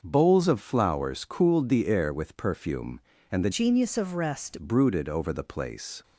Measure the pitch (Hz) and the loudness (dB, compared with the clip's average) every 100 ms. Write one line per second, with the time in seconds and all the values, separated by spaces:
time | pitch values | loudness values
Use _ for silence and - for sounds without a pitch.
0 | 92 139 170 190 175 120 - 123 98 73 | 0 4 6 6 4 0 0 0 2 0
1 | 67 65 - - 175 170 123 123 80 101 | -4 -6 -12 2 2 4 2 2 2 0
2 | 76 71 78 - 101 80 82 65 60 62 | 0 -2 -8 -6 -6 -4 -4 -6 -6 -12
3 | _ _ _ 92 95 - 233 247 247 - | _ _ _ -2 -2 0 2 2 0 -2
4 | 185 175 160 139 - - - 117 139 90 | -4 -4 -4 -6 -12 -14 -2 2 4 2
5 | 71 78 80 69 - - 64 55 - - | -2 -4 -2 -4 -6 -8 -8 -10 -14 -16
6 | _ | _